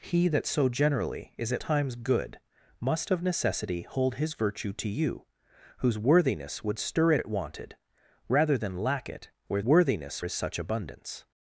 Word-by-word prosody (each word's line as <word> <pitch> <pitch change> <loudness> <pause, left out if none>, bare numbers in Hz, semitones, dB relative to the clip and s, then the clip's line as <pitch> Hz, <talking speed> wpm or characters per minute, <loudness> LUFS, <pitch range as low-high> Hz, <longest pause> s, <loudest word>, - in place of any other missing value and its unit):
He 175 0 +2
that 150 -3 0
so 145 -3 +3
generally 140 +2 0
is 115 +1 -2
at - - -1
times 145 -5 0
good, 120 +2 -1 0.4
must 160 - -1
of 180 -2 +2
necessity 105 - -1
hold 130 -1 -1
his 155 +1 -2
virtue 105 -4 -2
to 105 0 -4
you, 140 +6 -2 0.5
whose 120 -4 +1
worthiness 130 - +3
would 105 0 -2
stir 165 0 +3
it 155 - +4
it - - -3
wanted, 95 -9 -6 0.5
rather 145 +2 +4
than 95 -6 -5
lack 130 +5 -1
it - - -11 0.2
where 100 - 0
worthiness 110 - +3
is - - -3
such - - -3
abundance. 105 - -6
125 Hz, 170 wpm, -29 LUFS, 105-150 Hz, 0.5 s, it